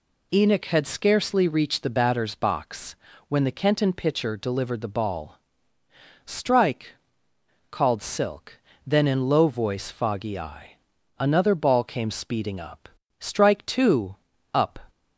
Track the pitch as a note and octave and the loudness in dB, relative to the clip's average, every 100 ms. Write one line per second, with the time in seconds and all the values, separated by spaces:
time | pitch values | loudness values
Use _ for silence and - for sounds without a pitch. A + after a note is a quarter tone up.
0 | _ _ _ G3 G#3 G3+ - D#3+ C#3+ - | _ _ _ 2 4 2 2 0 0 -2
1 | G#3 G#3 - G3 F3+ D#3 D3+ - C#3 A#2 | 2 2 0 0 2 0 -2 -2 -2 2
2 | A#2+ B2 A2 - G#2+ D#2+ - - - - | 2 2 -4 -2 -2 -2 -8 -16 -16 -18
3 | - - _ C#3+ C3+ - G3 G#3 G3 F3+ | -20 -20 _ 0 0 0 0 2 0 0
4 | E3 - A#2 G#2+ B2+ B2+ B2 A#2+ A2 A2 | -4 -2 -6 -4 -4 -2 -2 -4 -4 -4
5 | G#2+ E2+ D2+ _ _ _ _ _ _ _ | -2 -4 -10 _ _ _ _ _ _ _
6 | - _ - - - B3+ F3+ - - _ | -20 _ -16 -10 2 4 4 0 -12 _
7 | _ _ _ _ _ _ _ - C3+ A2+ | _ _ _ _ _ _ _ 0 0 0
8 | - - A2 D2 - - _ _ - D3+ | -4 -6 -6 -6 -20 -20 _ _ 0 2
9 | D3 C3+ B2+ D3 E3 A#2+ G#2+ G2 - - | 2 0 2 4 4 2 -2 -4 -8 -4
10 | A2+ G2+ G#2+ F#2+ D#2 D2 - _ _ _ | -4 -2 -6 -8 -10 -14 -20 _ _ _
11 | _ _ C3+ D#3 G3 F3+ D3 B2 A#2+ B2+ | _ _ 0 2 2 2 2 2 0 -4
12 | A2 - - A2+ G#2 F#2+ D2+ - - _ | -4 -6 -6 -4 -4 -8 -12 -16 -20 _
13 | _ _ - - G#3 G#3 - - B3+ C#3 | _ _ -8 4 4 4 -2 0 2 2
14 | F#2+ G2 _ _ _ C#3 G2+ - - _ | 0 -12 _ _ _ -2 -2 -4 -20 _
15 | _ | _